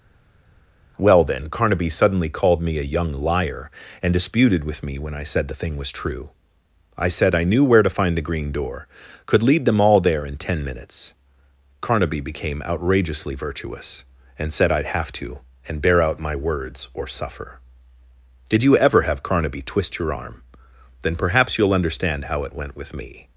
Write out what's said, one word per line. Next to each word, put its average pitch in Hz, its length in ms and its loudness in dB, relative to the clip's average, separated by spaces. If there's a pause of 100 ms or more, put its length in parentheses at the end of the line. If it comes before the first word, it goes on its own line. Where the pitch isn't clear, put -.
(960)
"Well, 90 280 6
then 69 240 -6
Carnaby 92 400 0
suddenly 92 400 2
called 87 320 2
me 80 180 -2
a 71 140 -6
young 85 180 -2
liar 73 580 -4 (320)
and 90 120 0
disputed 92 500 2
with 76 200 -8
me 69 140 -6
when 73 160 -8
I 73 120 -10
said 71 240 -2
the 71 60 -8
thing 76 220 -6
was 69 140 -4
true. 67 400 -6 (680)
I 90 120 -2
said 92 260 4
I 85 80 2
knew 110 220 4
where 117 180 6
to - 60 2
find 90 280 0
the 82 40 -2
green 78 320 -4
door, 65 340 -6 (400)
could 107 160 4
lead 139 220 4
them 107 160 4
all 104 180 8
there 80 260 2
in 71 120 -8
ten 80 260 -4
minutes. - 500 -8 (680)
Carnaby 85 400 0
became 73 420 -6
outrageously 85 720 0
virtuous, - 680 -8 (340)
and 80 140 -2
said 82 180 4
I'd 76 160 0
have 85 260 -4
to, 62 280 -10 (260)
and 78 140 -6
bear 87 200 4
out 78 180 0
my 76 160 -6
words 69 580 -6
or - 140 -8
suffer. - 520 -10 (880)
Did 110 160 2
you 135 140 6
ever 120 240 4
have 78 220 -4
Carnaby 76 400 -2
twist - 360 -2
your 78 140 -2
arm? 58 300 -12 (600)
Then 85 140 -2
perhaps 110 420 0
you'll 98 160 4
understand 80 520 -2
how 73 180 -4
it - 100 -10
went 71 220 -10
with 71 180 -14
me. - 440 -14